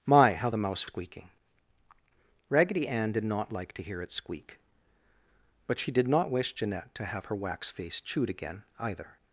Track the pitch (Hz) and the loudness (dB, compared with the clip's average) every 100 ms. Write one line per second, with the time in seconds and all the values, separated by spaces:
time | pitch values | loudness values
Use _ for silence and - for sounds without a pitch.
0 | - 143 123 90 120 107 101 95 - - | 8 8 8 6 -2 0 0 -2 -4 -8
1 | 90 - 90 _ _ _ _ _ _ - | -10 -14 -20 _ _ _ _ _ _ -20
2 | _ _ _ _ _ 143 180 185 151 117 | _ _ _ _ _ 4 4 2 0 0
3 | 110 107 107 104 107 101 90 - 85 90 | 0 0 0 -2 -2 -6 -8 -12 -8 -8
4 | 87 - - 80 - - _ _ _ _ | -4 -6 -6 -10 -10 -20 _ _ _ _
5 | _ _ _ _ _ _ - 123 - 123 | _ _ _ _ _ _ -6 -4 0 2
6 | 123 151 175 127 123 - 104 92 - - | 4 2 2 0 -2 -2 -4 -4 -8 -10
7 | 98 104 - 101 98 85 - - 85 - | -6 -6 -6 -4 -4 -6 -8 -8 -8 -8
8 | - 156 113 90 76 95 - - 113 92 | -4 -2 -2 -4 -8 -10 -16 -8 -6 -6
9 | - - _ | -12 -18 _